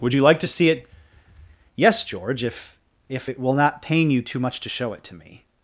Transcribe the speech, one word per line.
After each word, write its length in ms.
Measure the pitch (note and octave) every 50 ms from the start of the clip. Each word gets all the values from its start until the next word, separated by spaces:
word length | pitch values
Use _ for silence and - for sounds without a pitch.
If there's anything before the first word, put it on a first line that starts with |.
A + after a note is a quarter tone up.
Would 140 | A#2 B2 B2+
you 80 | C#3
like 180 | C3+ D3 E3 D#3
to 80 | -
see 220 | - - - F3 D#3+
it?"" 200 | D#3+ D#3+ - _ - - _ _ _ - _ _ _ - - - - _ _ _ _
Yes, 300 | - - A3+ G#3+ - -
George, 400 | - - F#2 F2+ G#2+ C3+ A#2+ B2
if 320 | A#2 - - - - - _ _ _ _ _ _ _
if 200 | C3 B2+ -
it 120 | - B2 -
will 160 | B2+ B2+ C3+
not 260 | C#3+ D3 D3 - -
pain 300 | - - D#3 D#3+ E3 D3+
you 100 | C3+ B2
too 180 | A#2+ - - C3
much 200 | B2+ B2+ - -
to 80 | -
show 260 | A2+ - - B2+ A#2
it 120 | G2+ - -
to 100 | - F#2
me." 300 | E2 D#2 D#2+ E2 - _ _ _ _